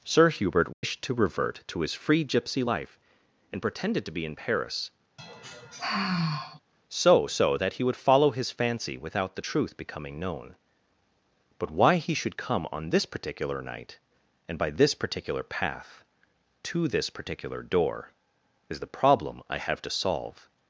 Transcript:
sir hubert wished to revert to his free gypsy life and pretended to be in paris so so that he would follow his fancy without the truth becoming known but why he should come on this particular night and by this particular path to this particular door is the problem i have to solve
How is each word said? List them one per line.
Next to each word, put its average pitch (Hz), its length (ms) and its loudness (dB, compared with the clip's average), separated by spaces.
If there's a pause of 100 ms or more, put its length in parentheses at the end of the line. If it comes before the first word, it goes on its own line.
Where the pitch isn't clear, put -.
sir 165 280 6
hubert 85 380 2
wished - 340 -8
to 131 100 -4
revert 82 540 0
to - 140 -4
his 76 120 -2
free 156 320 2
gypsy 127 400 0
life 104 380 -4 (500)
and 98 100 -6
pretended 160 440 -2
to 85 80 -10
be 82 120 -4
in 78 120 -6
paris - 560 -4 (2000)
so 135 380 6
so 73 320 2
that 95 140 0
he - 100 -4
would 123 120 2
follow 139 360 6
his 120 200 -4
fancy 117 460 -4
without 95 380 -4
the 92 80 -6
truth 117 360 -2
becoming 73 400 -10
known 76 380 -6 (1040)
but 101 120 -4
why 117 260 4
he 156 180 -2
should - 220 -4
come 92 340 -2
on 78 200 -6
this 190 140 2
particular 71 560 -6
night 60 380 -12 (480)
and 82 120 -6
by 80 120 0
this 120 240 4
particular - 480 -4
path - 640 -6 (600)
to 170 220 -2
this 82 240 0
particular 64 520 -8
door 62 500 0 (560)
is 71 100 -8
the 71 80 -8
problem 123 640 2
i 71 100 -4
have - 240 -4
to - 80 -8
solve 64 600 -4 (200)